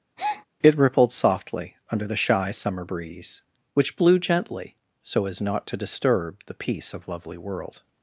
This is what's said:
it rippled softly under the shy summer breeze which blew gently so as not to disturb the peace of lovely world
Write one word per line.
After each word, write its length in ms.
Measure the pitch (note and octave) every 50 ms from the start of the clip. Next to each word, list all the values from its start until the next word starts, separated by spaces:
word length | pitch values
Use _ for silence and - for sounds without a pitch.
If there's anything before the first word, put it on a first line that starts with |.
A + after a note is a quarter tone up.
| _ _ _ - - - - - - _ _ _ -
it 140 | D3+ D3+
rippled 340 | D3+ C#3 C3 - C#3 B2 A#2+
softly 640 | - - - A2+ F#2+ F2+ - - - F2 F2 G2+ _ _ _ _
under 160 | - G#2 G#2+
the 100 | G#2 G#2+
shy 360 | - - - A#2 G2 F#2+ G2
summer 340 | G2+ - - G#2 F#2+ F2+ F2
breeze 600 | E2 F#2+ E2+ E2+ D#2+ E2 F2 F2 - - - _ _ _ _ _ _ _
which 220 | C#3 C#3 - -
blew 220 | - F3+ E3+ F3+ F3+
gently 560 | F3+ - E3+ F3 - - - G2 F2+ - _ _ _ _ _ _
so 240 | _ - - G#2+ G2
as 160 | G2 F#2+ -
not 240 | G#2 G2+ G2+ - _
to 100 | - -
disturb 640 | G2 G2+ - - - - C3+ A#2+ F#2+ E2 E2 F#2+ _ -
the 60 | - -
peace 400 | _ - - A2 D#2+ - - -
of 140 | F#2 -
lovely 300 | - F2 E2+ - E2 F2
world 440 | F2 F2+ G2+ G2 F2 D#2+ - - - _ _ _ _